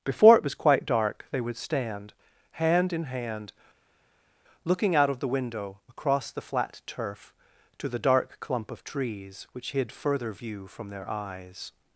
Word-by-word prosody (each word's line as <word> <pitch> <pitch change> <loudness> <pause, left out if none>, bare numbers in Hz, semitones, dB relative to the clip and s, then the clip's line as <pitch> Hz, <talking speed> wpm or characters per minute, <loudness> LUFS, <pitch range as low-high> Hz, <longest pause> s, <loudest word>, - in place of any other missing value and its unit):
Before 215 - +10
it - - +2
was 140 -2 -3
quite 145 -3 +4
dark 110 -5 0
they 130 - -1
would 120 0 -5
stand, 115 -6 -4 0.4
hand 175 +3 +3
in 165 -1 -2
hand, 115 - -6 1.1
looking 180 0 +2
out 145 -1 +6
of 135 -3 -3
the 135 - -1
window 115 -7 -4
across 135 +2 -1
the - - -6
flat - - -3
turf 100 0 -8 0.5
to - - -4
the 120 - -4
dark 130 -1 +2
clump 120 -4 -4
of - - -12
trees 105 -9 -6
which 125 +1 -7
hid 135 -5 -2
further 140 -6 -2
view 105 -1 -9
from 100 - -11
their 100 -1 -9
eyes. 95 -3 -8
120 Hz, 165 wpm, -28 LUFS, 105-140 Hz, 1.1 s, Before